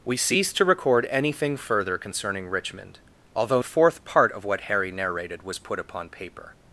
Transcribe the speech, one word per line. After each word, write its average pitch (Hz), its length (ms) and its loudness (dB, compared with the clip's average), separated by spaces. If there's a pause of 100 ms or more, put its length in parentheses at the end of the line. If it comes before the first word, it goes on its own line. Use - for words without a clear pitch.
We 123 140 -2
ceased - 400 2
to 196 80 4
record 135 420 4
anything 143 500 -2
further 95 420 -2
concerning 98 480 -6
Richmond, 95 540 -8 (340)
although 117 260 2
a 123 100 -2
fourth 160 340 4
part 127 300 4
of 98 100 -10
what 98 240 -2
Harry 98 240 0
narrated 87 520 -4
was 92 160 -8
put 101 200 -4
upon 87 300 -10
paper. - 480 -16 (160)